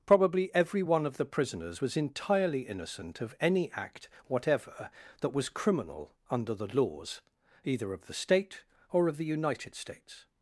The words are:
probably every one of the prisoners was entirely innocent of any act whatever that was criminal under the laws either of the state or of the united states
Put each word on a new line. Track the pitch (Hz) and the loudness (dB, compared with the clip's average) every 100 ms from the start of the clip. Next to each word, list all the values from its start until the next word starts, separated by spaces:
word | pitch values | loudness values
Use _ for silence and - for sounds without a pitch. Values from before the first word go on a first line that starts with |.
probably | - 202 185 185 190 | 8 8 8 4 2
every | 180 170 202 | 2 2 0
one | 175 165 147 | 2 2 2
of | 131 | -2
the | 135 | -2
prisoners | - 131 85 85 87 | 0 -2 -2 -8 -4
was | 131 160 | -2 0
entirely | 147 - - 196 185 139 | -2 -4 0 2 2 -2
innocent | 123 98 82 - 85 - | -4 -8 -8 -10 -12 -8
of | 113 - | -8 0
any | 160 185 165 | 2 2 0
act | - 95 - - - _ | -6 -10 -12 -20 -20 _
whatever | 127 - 139 - - - - - - | -2 2 2 0 -14 -14 -16 -20 -6
that | 135 | -2
was | 139 127 | -2 -4
criminal | - 220 165 87 71 76 _ _ | 0 2 2 -2 -10 -12 _ _
under | 123 113 | -2 -2
the | 101 101 | -4 0
laws | 131 110 76 85 - _ _ _ _ | 2 2 -2 -12 -14 _ _ _ _
either | 147 127 101 | -4 -2 -4
of | 95 - | -6 -8
the | |
state | - - 190 202 - _ _ _ | -10 2 2 2 -16 _ _ _
or | 180 170 | 2 2
of | 147 | 0
the | 160 | -4
united | 156 156 - - | 0 0 -2 -6
states | - - - - - _ _ | -12 -12 -14 -18 -20 _ _